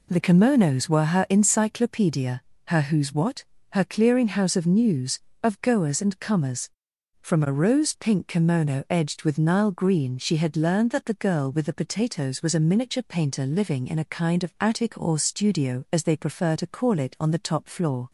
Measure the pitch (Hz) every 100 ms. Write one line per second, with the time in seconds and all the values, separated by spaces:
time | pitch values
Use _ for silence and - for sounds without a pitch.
0 | _ 175 - 175 233 285 175 131 - 156
1 | 156 185 - 196 208 - 208 - 240 -
2 | 185 139 127 123 _ - - 165 143 156
3 | 143 147 196 - - - _ 202 175 -
4 | 226 247 226 185 185 196 170 196 240 143
5 | 127 - - - 233 196 254 226 151 143
6 | 202 - - 202 135 123 - _ _ _
7 | _ _ - 165 143 139 180 277 302 -
8 | 220 196 - 175 165 170 147 135 - 170
9 | 151 - 156 147 160 185 214 180 185 185
10 | 131 127 - 160 165 160 165 190 233 277
11 | - 208 202 160 135 143 151 - 165 185
12 | 233 - 135 131 165 165 156 202 254 254
13 | - 170 147 135 135 165 208 135 127 156
14 | 156 - 165 175 175 _ 214 226 233 -
15 | - 156 - - 208 175 131 123 - 170
16 | 170 156 151 - 170 160 175 - 247 175
17 | 131 - 156 160 - 156 - - 165 127
18 | 123